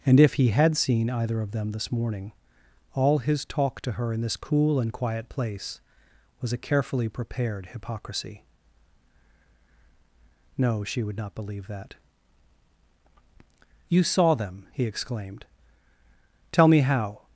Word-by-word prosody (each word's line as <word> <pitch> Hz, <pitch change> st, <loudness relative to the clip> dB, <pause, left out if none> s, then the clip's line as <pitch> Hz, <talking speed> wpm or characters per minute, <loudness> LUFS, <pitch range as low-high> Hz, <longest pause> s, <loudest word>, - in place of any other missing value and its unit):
And 130 Hz, 0 st, +8 dB
if 150 Hz, -1 st, +8 dB
he 130 Hz, -3 st, +4 dB
had 155 Hz, +8 st, +4 dB
seen 115 Hz, -4 st, +2 dB
either 115 Hz, -2 st, -2 dB
of 105 Hz, -2 st, -6 dB
them 105 Hz, -1 st, -4 dB
this 110 Hz, -1 st, -5 dB
morning, 110 Hz, -4 st, -3 dB, 0.6 s
all 140 Hz, +3 st, +3 dB
his 150 Hz, -1 st, -1 dB
talk 140 Hz, -3 st, -2 dB
to 125 Hz, -, -4 dB
her 120 Hz, +1 st, -3 dB
in 115 Hz, 0 st, -3 dB
this 115 Hz, -1 st, -1 dB
cool 150 Hz, -1 st, +1 dB
and 115 Hz, -2 st, -1 dB
quiet 115 Hz, -1 st, -5 dB
place 110 Hz, -8 st, -6 dB, 0.6 s
was 120 Hz, -3 st, -3 dB
a 120 Hz, -, -1 dB
carefully 130 Hz, -2 st, 0 dB
prepared 110 Hz, -3 st, -5 dB
hypocrisy. 110 Hz, 0 st, -8 dB, 2.1 s
No, 115 Hz, -5 st, +1 dB
she 115 Hz, +3 st, -3 dB
would 105 Hz, -1 st, -6 dB
not 105 Hz, -3 st, -7 dB
believe 100 Hz, -2 st, -9 dB
that. 100 Hz, -2 st, -11 dB, 1.9 s
"You 180 Hz, +1 st, +5 dB
saw 165 Hz, -1 st, +5 dB
them?" 100 Hz, -5 st, -8 dB
he 130 Hz, -4 st, -1 dB
exclaimed. 105 Hz, -3 st, -7 dB, 1.1 s
"Tell 165 Hz, -1 st, +8 dB
me 160 Hz, -1 st, +9 dB
how." 130 Hz, -7 st, 0 dB
115 Hz, 140 wpm, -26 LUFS, 105-135 Hz, 2.1 s, me